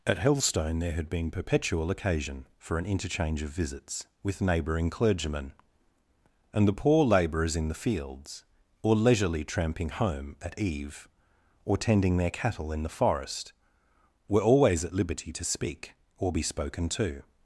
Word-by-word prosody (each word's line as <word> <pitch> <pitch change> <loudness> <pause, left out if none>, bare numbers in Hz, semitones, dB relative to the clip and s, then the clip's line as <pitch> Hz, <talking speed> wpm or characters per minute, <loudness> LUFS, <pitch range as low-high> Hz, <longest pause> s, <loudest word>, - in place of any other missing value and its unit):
At - - +3
Helstone 125 - +2
there 85 -1 -3
had 80 -2 -5
been 85 -2 -2
perpetual 85 - -1
occasion 70 -9 -3
for 80 - -4
an 85 - -5
interchange 85 -5 -2
of 75 - -6
visits 70 -3 -6 0.2
with 100 0 -4
neighbouring 85 -2 +1
clergymen; 80 -7 -1 1.0
and 105 -1 +4
the 100 -1 0
poor 155 +2 +6
labourers 85 - +3
in 80 -2 -1
the 80 +1 -5
fields, 70 -2 -5 0.4
or 110 +1 +5
leisurely 105 -9 +4
tramping 85 0 -3
home 70 -1 -3
at 90 +3 -10
eve, 75 -9 -5 0.6
or 100 - +2
tending 100 -4 +3
their 85 -1 +1
cattle 80 -2 -3
in 75 0 -4
the 80 +1 -7
forest, - - 0 0.7
were 105 +2 +4
always 110 - +6
at 90 0 -7
liberty 90 -5 -3
to - - -8
speak - - -3 0.2
or - - -1
be - - -1
spoken 85 -1 -3
to. 70 -2 -2
85 Hz, 155 wpm, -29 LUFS, 80-100 Hz, 1.0 s, poor